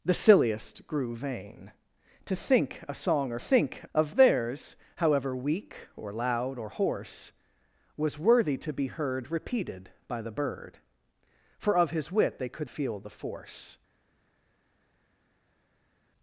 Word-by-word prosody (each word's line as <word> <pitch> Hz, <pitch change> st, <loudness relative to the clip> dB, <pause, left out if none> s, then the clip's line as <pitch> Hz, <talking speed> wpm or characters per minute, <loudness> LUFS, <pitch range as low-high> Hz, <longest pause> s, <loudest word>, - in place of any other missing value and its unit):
The 180 Hz, -, +3 dB
silliest 115 Hz, -, +5 dB
grew 130 Hz, -6 st, -2 dB
vain, 130 Hz, 0 st, -8 dB, 0.5 s
To -, -, -1 dB
think -, -, +1 dB
a -, -, -5 dB
song 140 Hz, -4 st, 0 dB
or 120 Hz, -, -4 dB
think 250 Hz, -, +1 dB
Of 155 Hz, 0 st, +1 dB
theirs, 135 Hz, -, +4 dB, 0.2 s
however 140 Hz, -6 st, +2 dB
weak, 150 Hz, +10 st, -4 dB
or 105 Hz, -2 st, -8 dB
loud, 125 Hz, +3 st, -2 dB
or 110 Hz, -3 st, -7 dB
hoarse, -, -, -3 dB, 0.6 s
Was 150 Hz, -1 st, -2 dB
worthy 215 Hz, -, +5 dB
to 155 Hz, -, -5 dB
be 140 Hz, -1 st, -2 dB
heard 130 Hz, -2 st, -4 dB
Repeated 165 Hz, -, -4 dB, 0.2 s
by 120 Hz, -2 st, -5 dB
the 115 Hz, 0 st, -7 dB
bird; 145 Hz, +5 st, -5 dB, 0.8 s
For 205 Hz, -3 st, +1 dB
of 175 Hz, -2 st, +4 dB
his 160 Hz, -2 st, -3 dB
wit 210 Hz, +4 st, +2 dB
they 130 Hz, -, -3 dB
could 150 Hz, 0 st, -8 dB
feel 120 Hz, -5 st, -4 dB
the -, -, -13 dB
force. -, -, -9 dB
140 Hz, 135 wpm, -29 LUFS, 120-160 Hz, 0.8 s, silliest